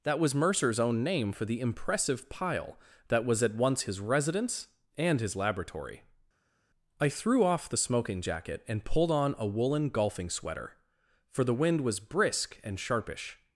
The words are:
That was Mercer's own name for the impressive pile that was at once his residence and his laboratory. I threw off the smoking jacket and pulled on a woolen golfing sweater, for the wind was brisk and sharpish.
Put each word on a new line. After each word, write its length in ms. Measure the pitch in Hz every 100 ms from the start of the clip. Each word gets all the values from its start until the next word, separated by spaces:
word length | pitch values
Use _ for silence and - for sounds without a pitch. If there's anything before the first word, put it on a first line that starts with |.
That 160 | - 147
was 140 | 156
Mercer's 460 | 139 170 202 131 113
own 240 | 120 117
name 280 | 139 180 101
for 140 | -
the 140 | 107 117
impressive 680 | 123 - - 196 - 127 -
pile 500 | - 185 117 73 - - - _
that 160 | 117
was 180 | 120 113
at 120 | 117
once 280 | 107 131 131
his 160 | - 98
residence 720 | 104 139 147 185 240 - - _ _ -
and 220 | 175 139
his 160 | 110
laboratory. 680 | 95 101 98 87 78 65 - _ _ _ _ _ _ _ _ _ _
I 80 | 147
threw 360 | - 220 254
off 240 | 180 170 -
the 80 | 123
smoking 460 | - 123 117 92
jacket 420 | 92 80 - 80 -
and 180 | 107
pulled 260 | - 151 170
on 240 | 151 143 -
a 80 | 107
woolen 440 | 104 123 147 147
golfing 400 | 113 104 - 87
sweater, 480 | - 80 80 58 - _ _ _ _ _
for 160 | -
the 100 | 123
wind 280 | 120 165 165
was 180 | 127 101
brisk 600 | - 180 180 - - -
and 140 | 110 92
sharpish. 600 | - 120 101 - - - _